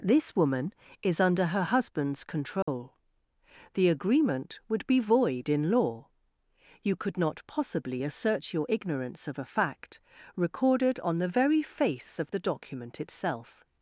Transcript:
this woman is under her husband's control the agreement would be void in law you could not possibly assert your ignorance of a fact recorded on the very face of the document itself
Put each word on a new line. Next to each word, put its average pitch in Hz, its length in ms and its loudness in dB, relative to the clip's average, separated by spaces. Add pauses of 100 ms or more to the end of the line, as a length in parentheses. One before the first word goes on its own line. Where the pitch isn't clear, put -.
this 247 320 2
woman 143 380 2 (300)
is 180 160 0
under 185 340 4
her 190 120 0
husband's 151 580 0
control 131 720 -6 (800)
the 185 120 4
agreement 180 800 2
would 220 200 -2
be 262 120 4
void 214 480 2
in 151 220 2
law 156 400 0 (720)
you 196 140 0
could 185 220 -6
not 165 280 0
possibly 131 580 -4
assert 202 520 -2
your 180 160 0
ignorance 147 580 -4
of 143 100 -6
a 139 60 -6
fact - 560 -4 (380)
recorded 254 640 2
on 165 160 0
the 180 100 0
very 285 340 2
face - 560 -4
of 160 140 -4
the - 80 -4
document 123 640 -6
itself - 640 -6 (160)